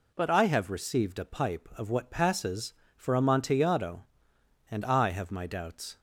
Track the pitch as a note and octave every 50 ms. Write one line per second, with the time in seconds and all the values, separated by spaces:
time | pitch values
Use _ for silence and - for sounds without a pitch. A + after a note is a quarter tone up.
0 | _ _ _ - F3 D#3+ E3 F#3 A3+ G3 D3+ A2+ G2 F#2+ G2 F2 - - - C3
1 | G#2+ F#2 F2+ - F2 - - - C#3+ A2 F2 - _ - - - A2+ G2+ A#2 B2
2 | - - - - E3+ F3+ F#3+ - - F#2+ F2+ G#2+ - - _ _ _ _ _ _
3 | - - B2+ B2+ C3 C3+ C3 C3+ C3 - C#3 C3+ D3+ F3 F3+ C#3 G2 E2+ F2 F#2
4 | - _ _ _ _ _ _ _ _ _ _ _ _ _ A2+ G#2+ G#2+ B2 C3 C3+
5 | A#2+ G2 F2 G2 G2 F#2 G2+ F#2 F2+ F2+ - F#2 E2+ E2 - - - - - _